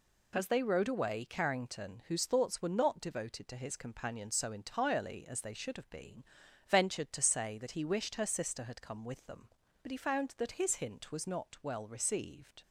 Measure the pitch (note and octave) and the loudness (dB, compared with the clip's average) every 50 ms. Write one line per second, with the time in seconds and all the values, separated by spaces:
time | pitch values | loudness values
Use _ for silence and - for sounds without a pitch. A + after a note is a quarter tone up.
0 | _ _ _ _ _ _ - F#3+ F#3+ - B3 B3+ C4 A3 F#3 F3+ G3+ B3 C4 G3+ | _ _ _ _ _ _ 0 0 4 4 4 4 6 6 6 6 6 4 4 2
1 | B2+ G#2+ G#2+ A2 B2 _ - - E3+ D3 C3 B2+ B2 A#2+ - - G2+ F#2+ F#2+ A#2 | 2 2 2 0 -2 _ 0 2 2 2 2 0 -2 -6 -6 -8 -8 -8 -10 -14
2 | - - E3 E3+ - - - B3+ B3 - - - - F3 F3+ G#3+ C#4+ D4 - E3 | -4 -2 0 0 2 4 6 6 6 4 2 -2 0 2 4 4 4 4 2 0
3 | - F3 - A#2 A2 A2+ - - G#2+ - B2+ B2 B2+ C#3+ - - - A#2+ A2+ - | -8 -4 -2 -2 -4 -4 -8 -10 -12 -10 -8 -6 -6 -6 -6 -6 -8 -10 -8 -4
4 | - A#2 A#2 A2+ G#2 A2 - - - A2+ G#2+ G2+ G2+ - - A#3 B3+ C#4+ A#3 C3+ | -4 -4 -2 -4 -4 -2 0 0 0 -2 -6 -6 -8 -6 0 2 2 4 4 2
5 | G2+ F#2 - - - - B2+ - - G#2+ A2 - - C4 B3+ - - _ - D2+ | 0 -2 -6 -8 -8 -6 -6 -6 -6 -6 -8 -6 -6 -4 -6 -6 -8 _ -12 -12
6 | C#2 - - - - - - - - - - - _ - - F#3+ F#3 F#3+ - - | -10 -12 -16 -18 -18 -20 -20 -20 -20 -20 -20 -20 _ 6 8 8 8 6 2 -2
7 | D3+ - - - C#3 - - C3 A2+ A2 G#2+ G#2+ B2 B2 - D#3+ D3+ D#3 F#3+ G#3+ | -4 -4 0 2 4 4 4 4 0 -2 -2 -6 -8 -6 -2 -2 0 2 2 0
8 | - - - - G#3+ - - - E3 - - - A#2+ A#2 A#2 - - - A2 G#2+ | 0 -2 -2 -2 0 0 0 0 0 -2 -2 -6 -6 -6 -8 -10 -8 -8 -8 -6
9 | A2 A#2+ C3 - - - - - - - - _ _ _ _ _ _ B3+ C4 B3+ | -6 -6 -6 -8 -8 -14 -14 -14 -14 -20 -20 _ _ _ _ _ _ -8 -8 -2
10 | - D4 C4+ C#4 C#4 C4 - - A#3 - - - F#4+ F4+ - - - A2+ G2+ - | 0 0 2 2 0 -2 -2 -4 -4 -4 0 0 2 2 2 0 -2 -6 -6 -10
11 | - - - D#3 - F#3 F#3 E3 - _ - - - D3 B2 A2 A2 G#2 A#2 A#2+ | -10 -6 -6 -4 -4 -2 -4 -4 -6 _ -14 -8 -6 -4 -4 -4 -6 -8 -4 -2
12 | - - A3 E3+ - - - C#3 C3+ - _ - - _ | 0 0 2 0 -2 -4 -10 -14 -18 -18 _ -20 -20 _